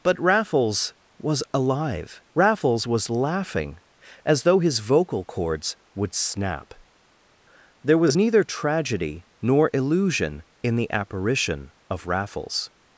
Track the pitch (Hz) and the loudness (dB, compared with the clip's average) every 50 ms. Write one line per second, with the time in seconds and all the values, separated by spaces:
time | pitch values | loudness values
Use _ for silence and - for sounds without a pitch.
0 | _ 180 180 175 175 180 190 220 214 - - 143 123 110 104 - - - - _ | _ 0 0 2 2 2 2 2 2 2 2 2 2 2 2 0 -2 -4 -6 _
1 | _ _ _ _ - 156 151 131 - _ - 139 131 131 131 139 156 151 101 80 | _ _ _ _ -4 -2 -2 -2 -4 _ -2 0 2 2 0 0 -2 -4 -4 -6
2 | 82 - - - _ _ _ 151 185 214 220 - - 135 117 113 - 120 117 113 | -8 -10 -16 -20 _ _ _ 2 4 4 2 2 2 2 2 2 0 0 0 0
3 | - - 117 120 131 147 170 196 - - - 87 76 73 80 - _ _ _ _ | 0 0 0 -2 0 -2 -2 -4 -6 -4 -4 -4 -4 -4 -10 -16 _ _ _ _
4 | - - - - _ - 156 139 - 175 190 190 170 170 131 104 107 104 135 160 | -20 -20 -20 -6 _ 2 2 4 4 4 4 4 4 2 0 -2 0 2 4 4
5 | 180 - - 101 90 - - 95 87 82 80 76 - - - _ _ _ _ 98 | 4 2 -4 -6 -6 -6 -6 -4 -2 -2 -2 -2 -4 -8 -8 _ _ _ _ -4
6 | 104 92 - - - - - 101 98 95 82 69 - _ - - - _ _ _ | -4 -2 0 0 0 0 0 -2 -4 -4 -4 -8 -10 _ -20 -20 -20 _ _ _
7 | _ _ _ _ _ _ _ _ _ _ _ - - _ _ _ - 131 156 165 | _ _ _ _ _ _ _ _ _ _ _ -20 -20 _ _ _ 0 2 4 4
8 | 165 156 135 175 208 233 220 214 175 - - - - 147 151 165 156 - 120 90 | 4 4 4 4 2 4 4 2 2 0 -6 -4 -4 -2 -2 -2 -2 -4 -4 -4
9 | 85 76 73 82 - _ _ _ - 117 131 143 156 - - 135 131 139 156 180 | -4 -6 -6 -10 -16 _ _ _ 0 2 4 4 2 2 0 -2 0 0 0 0
10 | 202 190 139 - 92 78 73 73 - _ _ _ - 120 117 120 117 - - 107 | 0 0 0 0 -2 -4 -4 -10 -16 _ _ _ -2 -2 0 0 -2 -2 -4 -6
11 | 98 _ - 95 95 110 135 131 - - 82 71 69 69 _ _ _ _ 92 90 | -6 _ -6 -4 -2 -2 -2 -2 -2 -4 -4 -6 -8 -18 _ _ _ _ -10 -8
12 | - 85 87 95 101 104 - - - - - - - - _ _ _ _ _ | -4 -2 -2 -2 -2 -4 -8 -10 -10 -6 -8 -8 -8 -8 _ _ _ _ _